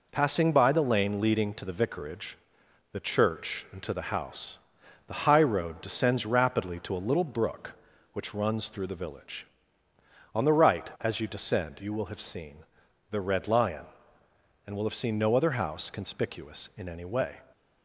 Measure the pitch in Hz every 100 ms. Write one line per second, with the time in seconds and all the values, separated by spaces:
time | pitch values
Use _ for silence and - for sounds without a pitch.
0 | _ - 143 - 165 143 123 151 135 107
1 | 101 104 110 107 104 101 92 87 113 -
2 | 76 92 - - _ _ _ _ _ 98
3 | - - 104 82 - - - 95 - 90
4 | 87 98 67 - - - _ _ - -
5 | _ - - 151 147 101 85 80 92 -
6 | 127 127 107 123 127 - 90 87 - 92
7 | 101 151 165 113 101 - - - _ _
8 | _ 104 - 104 107 110 - - 92 87
9 | 85 69 - - - _ _ _ _ _
10 | _ - - 110 139 156 151 87 - -
11 | 110 104 110 110 - 107 78 69 98 107
12 | 92 101 - 92 78 73 - _ _ _
13 | _ 107 95 95 104 117 107 78 - -
14 | _ _ _ _ _ _ - 101 107 -
15 | 120 107 110 123 160 123 85 80 - -
16 | 98 - 117 - 73 71 - - 92 85
17 | 87 123 78 - - _ _ _